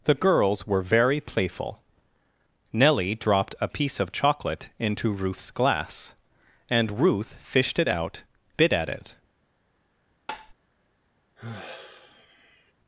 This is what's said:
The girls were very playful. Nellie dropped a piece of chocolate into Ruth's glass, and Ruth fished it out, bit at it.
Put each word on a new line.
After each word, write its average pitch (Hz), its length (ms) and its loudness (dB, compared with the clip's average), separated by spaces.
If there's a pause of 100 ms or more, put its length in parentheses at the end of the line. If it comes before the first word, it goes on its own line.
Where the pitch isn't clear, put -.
The 147 100 4
girls 123 500 2
were 98 160 2
very 117 400 4
playful. - 640 -4 (880)
Nellie 113 400 4
dropped 101 480 2
a 104 60 0
piece - 320 -4
of 92 120 -2
chocolate - 580 -2 (100)
into 110 320 -2
Ruth's 95 400 -6
glass, 113 640 -4 (540)
and 110 300 0
Ruth 127 400 0
fished - 380 0
it 160 120 0
out, 85 360 -4 (320)
bit 160 160 4
at 82 160 0
it. - 300 -12 (3750)